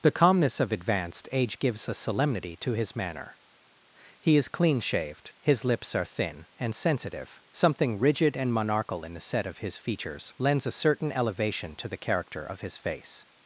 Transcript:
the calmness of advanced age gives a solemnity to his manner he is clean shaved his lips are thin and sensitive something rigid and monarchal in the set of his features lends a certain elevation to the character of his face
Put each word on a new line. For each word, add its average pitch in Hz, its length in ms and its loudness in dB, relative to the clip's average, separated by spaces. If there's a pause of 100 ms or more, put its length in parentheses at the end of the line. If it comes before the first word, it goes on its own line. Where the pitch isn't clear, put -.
the 156 100 6
calmness 175 480 4
of 110 120 2
advanced 92 600 -2
age 131 280 0
gives 117 280 -2
a 117 60 -4
solemnity 104 600 -2
to - 160 -4
his 113 240 -2
manner 87 420 -6 (840)
he 156 160 4
is 143 120 4
clean 160 320 2
shaved 80 600 -4
his 143 240 2
lips 123 300 0
are 90 120 0
thin 80 420 -6 (120)
and 117 140 -2
sensitive - 760 -4
something 135 480 2
rigid 143 360 4
and 131 160 0
monarchal 107 540 0
in 82 80 -10
the 85 60 -10
set 107 260 -2
of - 140 -10
his 98 180 -6
features - 640 -6
lends 139 260 2
a 123 60 -2
certain 151 400 0
elevation 107 640 -2
to - 120 -10
the 95 140 -8
character 87 420 -2
of 92 180 -10
his 98 160 -8
face - 500 -8 (180)